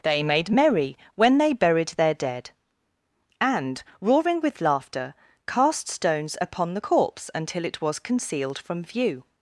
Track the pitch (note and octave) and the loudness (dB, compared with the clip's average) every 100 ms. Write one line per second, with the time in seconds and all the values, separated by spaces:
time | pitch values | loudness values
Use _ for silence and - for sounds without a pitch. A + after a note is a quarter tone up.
0 | D#3+ D3 D3+ D3+ E3+ A#3 D4+ F#3+ C3+ - | 0 0 2 0 2 4 4 4 0 -6
1 | - - A#3 C#4 D4+ C4 F3 E3 E3 - | -18 2 4 6 2 2 2 4 0 0
2 | D#3+ D3+ C3+ B2 - _ _ _ _ _ | 0 0 -4 -6 -12 _ _ _ _ _
3 | _ _ _ _ C4 A3+ C3+ C3 - _ | _ _ _ _ -2 0 -4 -8 -14 _
4 | G3 C#4 E4+ E4+ D#4 - D#3+ C#3 - C3 | 2 2 2 0 -2 0 0 0 -2 -8
5 | C3 - _ _ - B3 C#4+ D4+ - - | -8 -12 _ _ -6 2 2 2 -8 -2
6 | F3 D3+ D#3 - F3+ - E3+ F#3 - D#4+ | 0 0 -4 -6 -6 -4 -4 -4 0 2
7 | E3+ - - - D#3+ F3+ E3+ - D#3 D3+ | 2 -4 -10 -8 -6 -6 -6 -4 -4 -4
8 | - B3 - D3+ C3+ C#3 - F3 E3+ A#3 | -4 -4 -2 -4 -4 -8 -8 -8 -6 -2
9 | B3 C3 _ _ | -2 -4 _ _